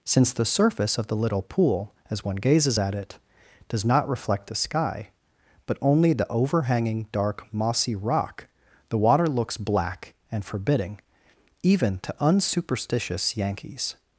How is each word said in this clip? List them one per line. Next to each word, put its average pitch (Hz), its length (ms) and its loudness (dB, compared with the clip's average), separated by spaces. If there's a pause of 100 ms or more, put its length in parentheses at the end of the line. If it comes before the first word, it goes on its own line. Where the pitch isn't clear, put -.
Since 127 300 4
the 117 120 0
surface 196 520 0
of 110 100 -4
the 113 80 -4
little 107 260 -2
pool, 107 520 0 (160)
as 107 160 -6
one 98 100 -2
gazes 131 440 2
at 98 160 0
it, 101 240 -8 (500)
does 107 180 -2
not 123 220 4
reflect 110 400 -2
the 110 80 -10
sky, 107 540 -4 (560)
but - 160 -4
only 156 320 6
the 113 160 0
overhanging, 117 840 0
dark, 104 400 -2
mossy 110 420 -2
rock, 113 540 -4 (420)
the 117 80 -2
water 135 300 6
looks 123 300 -2
black 98 560 -2 (180)
and 107 120 -4
forbidding, 104 560 -2 (640)
even 135 380 2
to - 200 -8
unsuperstitious - 1160 -2
Yankees. - 600 -6 (220)